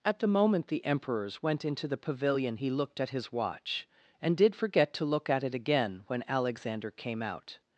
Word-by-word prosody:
At 210 0 +1
the 220 - +2
moment 205 -3 +4
the 155 - -2
Emperors 120 -8 -2
went 155 -1 0
into 150 0 -2
the 135 -2 -2
pavilion 135 -5 0
he 135 +3 -2
looked 140 0 -2
at 130 - -1
his 130 -4 -6
watch, 120 -1 -3 0.3
and 170 +1 +2
did 205 +2 +7
forget 195 -10 +3
to 155 - -1
look 150 0 0
at 135 -1 +3
it 130 -1 -2
again 120 -7 +1
when 125 -1 -3
Alexander 115 -4 -2
came 115 0 -6
out. 105 -7 -7
135 Hz, 200 wpm, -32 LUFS, 120-155 Hz, 0.3 s, did